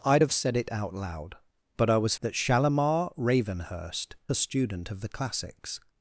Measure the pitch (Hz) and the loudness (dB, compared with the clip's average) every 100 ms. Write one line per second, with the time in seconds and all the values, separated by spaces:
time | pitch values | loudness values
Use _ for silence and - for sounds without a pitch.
0 | 139 147 147 - 131 120 113 110 98 95 | 4 4 4 2 0 0 -2 -4 -4 -6
1 | 98 80 80 - _ _ _ - 113 110 | -6 -8 -12 -16 _ _ _ 0 4 4
2 | 110 - 117 - - 123 147 147 147 160 | 2 0 -4 -2 2 4 4 4 2 2
3 | 175 - 120 127 104 92 87 87 85 - | -2 -2 2 2 2 -6 -6 -8 -8 -8
4 | - - - - - 131 117 92 87 98 | -10 -14 -4 -2 0 0 -2 -4 -8 -8
5 | 104 - 135 - 85 - - - _ _ | -8 -6 -6 -6 -8 -14 -14 -14 _ _